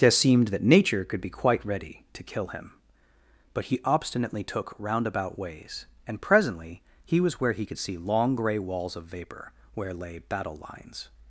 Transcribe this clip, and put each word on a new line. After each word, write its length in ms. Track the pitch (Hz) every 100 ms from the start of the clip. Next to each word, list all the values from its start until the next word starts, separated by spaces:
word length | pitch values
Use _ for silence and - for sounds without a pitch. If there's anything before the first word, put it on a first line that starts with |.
It 100 | 123
seemed 360 | - 135 123 110
that 160 | 98
Nature 420 | 107 175 190 104
could 160 | 92 101
be 80 | 92
quite 340 | - 131 117
ready 420 | 104 98 82 - _
to 100 | -
kill 240 | - 117 95
him. 260 | 85 - _ _ _ _ _ _ _ _
But 120 | -
he 140 | - 127
obstinately 580 | - 156 - 123 117 110
took 300 | 98 110 - -
roundabout 580 | 104 113 113 101 95 98
ways, 480 | 90 78 - - - - -
and 120 | 107
presently 600 | - 202 165 85 82 87 _ _
he 160 | - 170
was 180 | 180 -
where 120 | 123
he 160 | 98 104
could 100 | 98
see 200 | - 87
long 360 | 90 110 120
gray 220 | 123 110 107
walls 380 | 92 92 90
of 100 | 87
vapor 480 | 82 90 85 - - - -
where 180 | - 95
lay 240 | 87 87 85
battle 380 | - 98 90
lines. 560 | 76 - - - - - - -